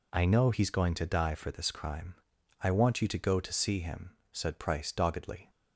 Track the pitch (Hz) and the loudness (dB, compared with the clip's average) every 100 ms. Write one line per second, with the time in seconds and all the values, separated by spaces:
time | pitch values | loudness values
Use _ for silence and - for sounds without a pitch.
0 | _ 90 90 110 127 110 101 - 90 85 | _ 2 4 6 4 4 2 2 2 0
1 | 82 85 80 78 - - - - 76 76 | 0 0 0 -2 -8 -6 -8 -6 -8 -6
2 | 85 - _ _ _ _ 95 92 123 120 | -10 -14 _ _ _ _ 0 4 4 2
3 | 107 90 - 95 - - - 98 85 87 | -2 0 2 0 0 -4 -2 -2 -4 -8
4 | 87 _ _ - 82 - - 73 - - | -12 _ _ -6 -6 -4 -2 -2 -2 0
5 | 85 - - - - _ _ | 0 0 -8 -12 -14 _ _